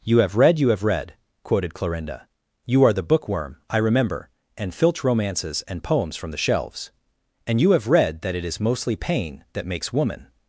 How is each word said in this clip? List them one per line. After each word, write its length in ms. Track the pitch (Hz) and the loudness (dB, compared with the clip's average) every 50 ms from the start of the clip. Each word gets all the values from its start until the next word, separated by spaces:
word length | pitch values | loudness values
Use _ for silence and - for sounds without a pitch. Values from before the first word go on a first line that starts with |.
| _ | _
"You 140 | 113 113 | 4 4
have 180 | 117 104 90 101 | 4 4 4 4
read 220 | 113 131 160 170 | 4 4 4 4
you 120 | 156 143 123 | 4 2 2
have 140 | 110 92 104 | 2 2 0
read," 300 | 107 95 76 60 - - _ _ _ _ _ _ | 0 0 0 -4 -8 -16 _ _ _ _ _ _
quoted 320 | - 117 101 90 85 - | 0 0 0 0 -4 -6
Clorinda. 520 | - - 87 82 82 80 76 69 - - _ _ _ _ _ _ _ _ | -6 -4 -4 -4 -6 -6 -8 -10 -12 -16 _ _ _ _ _ _ _ _
"You 180 | 117 123 135 135 | 0 4 4 6
are 80 | 117 | 6
the 120 | 104 98 85 | 4 2 0
bookworm, 540 | 82 156 156 - - 98 85 76 67 65 _ _ _ | 0 0 0 0 -2 -4 -4 -4 -8 -12 _ _ _
I 80 | - | 0
remember, 520 | 110 110 110 113 131 127 98 85 - - _ _ _ _ _ _ | 0 2 4 2 2 2 0 -4 -6 -8 _ _ _ _ _ _
and 180 | - 107 92 - | -8 -8 -8 -2
filch 300 | - 160 170 170 - - | 2 2 2 2 2 0
romances 580 | 131 123 113 104 101 90 - - 80 73 - - | 0 0 2 0 -2 -4 -6 -6 -6 -8 -8 -8
and 200 | - 95 85 - | -8 -10 -8 -2
poems 320 | - 160 135 92 80 78 | -2 0 0 0 -2 -6
from 160 | - - 82 | -10 -10 -8
the 60 | 76 | -6
shelves. 540 | 71 - - 120 85 62 53 - - - - _ _ _ _ _ _ _ _ _ _ _ | -4 -2 0 0 0 -2 -6 -10 -14 -14 -14 _ _ _ _ _ _ _ _ _ _ _
And 140 | - 117 113 | -2 2 2
you 120 | 147 196 | 4 4
have 180 | 190 143 101 110 | 4 2 2 4
read 320 | 151 170 113 82 80 80 | 4 4 4 2 -2 -4
that 120 | - 95 90 | -6 -4 -4
it 120 | 90 85 | -2 -4
is 160 | 85 - - | -4 -4 -2
mostly 340 | 107 113 127 - - 131 110 | 0 0 0 0 -2 -4 -4
pain 480 | - - - 175 143 - 78 69 - _ _ | -4 -2 -2 -2 -2 -4 -6 -10 -14 _ _
that 140 | _ 104 - | _ -8 -6
makes 260 | 90 90 82 - - | -6 -6 -6 -6 -4
woman? 360 | 117 139 156 110 73 - - _ _ _ _ | -2 0 0 0 -4 -6 -14 _ _ _ _